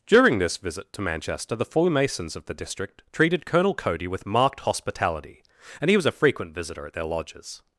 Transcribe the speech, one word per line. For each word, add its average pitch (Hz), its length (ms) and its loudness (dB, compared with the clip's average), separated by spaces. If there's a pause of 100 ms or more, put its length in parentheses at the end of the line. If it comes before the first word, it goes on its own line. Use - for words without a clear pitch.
During 208 320 8
this 87 180 0
visit 92 360 -8
to - 80 -10
Manchester 80 540 -4
the 113 100 -4
Freemasons 143 720 0
of 82 100 -12
the - 80 -8
district - 580 -10
treated 160 340 2
Colonel 180 300 2
Cody 87 320 -4
with 90 180 -6
marked 120 360 2
hospitality, 85 800 -4 (360)
and 147 100 0
he 208 80 6
was 170 80 0
a 123 60 4
frequent 104 420 0
visitor 80 320 -8
at 78 100 -16
their 82 120 -6
lodges. - 560 -8 (160)